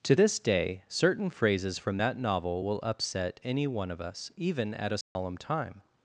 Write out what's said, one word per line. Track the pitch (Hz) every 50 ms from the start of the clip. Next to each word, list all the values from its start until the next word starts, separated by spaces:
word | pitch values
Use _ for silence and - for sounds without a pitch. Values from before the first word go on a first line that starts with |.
| -
To | - 143
this | 151 202 214 - -
day, | - 117 101 90 85 92 92 95 _
certain | _ - - 156 180 165 - 208 180
phrases | - - 117 107 101 92 92 98 90
from | - - 107 98
that | 98 107 123 - 123
novel | 127 107 98 87 82 87 87 90 92
will | 101 104 101 -
upset | 113 110 - - - - 95 90 90 - - -
any | 127 127 139 143
one | 143 127 107 95 90
of | 87 82
us, | 85 87 98 - - - -
even | - 165 185 175 135 110 104 107
at | 107 104 104
a | 104
solemn | 101 - _ _ 92 92 90 90
time. | 90 - - 151 160 127 90 90 98 _ _ _ _